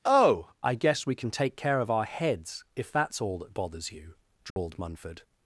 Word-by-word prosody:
Oh, 270 0 +7
I - - +3
guess 150 +6 +3
we 130 - +1
can 120 -2 -5
take 135 +3 0
care 140 -2 +2
of 120 -2 0
our 110 -1 +3
heads, 115 - -2
if - - -6
that's 150 0 +1
all 95 -4 -2
that 95 +4 -13
bothers 80 -4 -5
you," 80 +2 -17 0.3
drawled 85 -3 -7
Munford. 85 -2 -10
110 Hz, 200 wpm, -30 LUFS, 85-140 Hz, 0.3 s, Oh